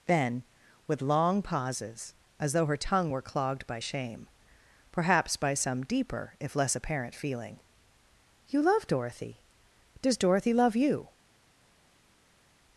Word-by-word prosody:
Then, 130 Hz, -8 st, +2 dB, 0.4 s
with 155 Hz, -2 st, -1 dB
long 160 Hz, +8 st, +3 dB
pauses, 125 Hz, -, -5 dB, 0.3 s
as 150 Hz, -2 st, 0 dB
though 165 Hz, -1 st, +4 dB
her 150 Hz, -1 st, 0 dB
tongue 185 Hz, -3 st, +1 dB
were 130 Hz, -1 st, -3 dB
clogged 135 Hz, -1 st, -3 dB
by 120 Hz, -1 st, -7 dB
shame 120 Hz, -1 st, -6 dB, 0.6 s
perhaps 180 Hz, +1 st, +3 dB
by 140 Hz, -2 st, 0 dB
some 135 Hz, -2 st, 0 dB
deeper 250 Hz, -, -3 dB
if 145 Hz, -, -8 dB
less 140 Hz, -4 st, +2 dB
apparent 130 Hz, -2 st, -5 dB
feeling 120 Hz, -6 st, -7 dB, 0.9 s
"You 285 Hz, +1 st, +2 dB
love 405 Hz, +6 st, +4 dB
Dorothy; -, -, -4 dB, 0.6 s
does 260 Hz, -3 st, +4 dB
Dorothy 200 Hz, +5 st, +4 dB
love 245 Hz, -1 st, +5 dB
you?" 280 Hz, +4 st, +2 dB
150 Hz, 125 wpm, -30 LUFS, 130-190 Hz, 0.9 s, love